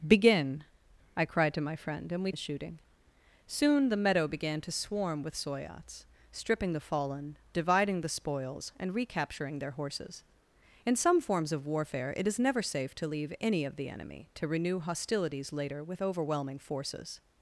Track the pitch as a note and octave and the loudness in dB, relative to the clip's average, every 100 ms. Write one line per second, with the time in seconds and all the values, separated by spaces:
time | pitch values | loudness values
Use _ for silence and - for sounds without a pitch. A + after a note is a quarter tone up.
0 | D#3 G#3 A3+ G3 C#3 C#3+ - _ _ - | 8 8 10 6 2 -4 -10 _ _ -20
1 | - - D#3+ E3+ D#3 D#3 D3 D#3+ - D3 | -8 -2 0 2 2 2 -4 -6 -8 -8
2 | D#3+ F3 F#3+ E3+ - C#3+ D#3+ E3 _ _ | -6 -4 -4 -6 -8 -8 -8 -14 _ _
3 | _ _ _ _ - - D4 C#4+ C4+ G#3 | _ _ _ _ -10 2 4 6 4 4
4 | G3+ F3+ D#3 D#3 D#3 D3+ E3 - - G#3 | 4 4 2 -2 -2 -2 -4 -6 -4 -2
5 | F#3 D3+ D3 - D3+ C#3 - - - - | -2 -2 -4 -6 -4 -6 -8 -12 -16 -18
6 | - - - - - A3+ F#3 D#3 - D3+ | -20 -20 -18 -10 -2 0 2 -2 0 0
7 | C#3 C#3 D3 D3+ - F3 E3 F#3 G3+ F#3 | 0 -4 -8 -12 -4 -2 4 4 4 0
8 | D#3+ - - C#3 C3 C#3+ - - F#3 G3+ | -2 -4 -2 -2 -4 -8 -12 -6 -2 -2
9 | B3 F3 C#3+ - C#3+ D3 C#3 C3+ C#3+ - | -2 -2 -4 -4 -6 -4 -6 -4 -6 -6
10 | - - _ _ _ _ - - - B3 | -10 -14 _ _ _ _ -20 -4 0 4
11 | F4 F4 - F#3 D#3 D3+ C#3+ D#3 D3+ C3+ | 6 6 4 0 2 -2 0 -2 0 -2
12 | B2+ - F#3+ G#3 C4 B3 - D3 C3+ - | -4 0 0 2 2 2 -2 -2 -4 -4
13 | D#3+ D3+ D3 - A3+ F#3 C#3 C#3+ C3+ - | -4 -2 -4 -2 0 2 0 -4 -8 -8
14 | D2 C#2+ - - D#3 E3 F3 F#3 D#3+ E3 | -12 -14 -16 -6 -2 0 0 -2 -2 -6
15 | - A3 E3 C#3 C#3 D3 C#3+ C#3+ D#3 F3+ | 0 0 0 -2 -6 -4 -4 -6 -8 -2
16 | G3 F3+ D3+ D3+ C#3 C#3 - C#3 C#3 - | -2 0 0 0 -2 -8 -6 -6 -4 -8
17 | E3 - _ _ | -12 -14 _ _